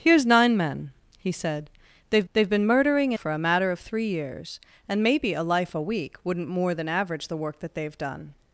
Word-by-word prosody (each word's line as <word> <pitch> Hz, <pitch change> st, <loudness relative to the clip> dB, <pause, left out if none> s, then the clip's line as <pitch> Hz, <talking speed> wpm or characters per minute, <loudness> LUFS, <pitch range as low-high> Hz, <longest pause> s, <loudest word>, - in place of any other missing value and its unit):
"Here's 325 Hz, -4 st, +7 dB
nine 235 Hz, -1 st, +7 dB
men," 150 Hz, -4 st, -3 dB, 0.3 s
he 185 Hz, -, -3 dB
said; 150 Hz, -3 st, -5 dB, 0.4 s
"they've 215 Hz, -2 st, +4 dB
they've 215 Hz, -3 st, +3 dB
been 205 Hz, +1 st, +2 dB
murdering 275 Hz, +2 st, +4 dB
for 160 Hz, -9 st, -3 dB
a 155 Hz, -, -3 dB
matter 175 Hz, +3 st, +2 dB
of 175 Hz, -, -8 dB
three 225 Hz, 0 st, -4 dB
years, 160 Hz, -5 st, -7 dB, 0.3 s
and 200 Hz, +2 st, 0 dB
maybe 240 Hz, -, +3 dB
a 165 Hz, -, -3 dB
life 175 Hz, +1 st, 0 dB
a 160 Hz, -, -2 dB
week 215 Hz, +6 st, -5 dB
wouldn't 175 Hz, -1 st, -4 dB
more 180 Hz, 0 st, -1 dB
than 165 Hz, -1 st, -6 dB
average 170 Hz, -2 st, -2 dB
the 165 Hz, -, -7 dB
work 155 Hz, -1 st, -6 dB
that 170 Hz, -, -11 dB
they've 150 Hz, -2 st, -7 dB
done. 145 Hz, 0 st, -9 dB
180 Hz, 210 wpm, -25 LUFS, 160-220 Hz, 0.4 s, Here's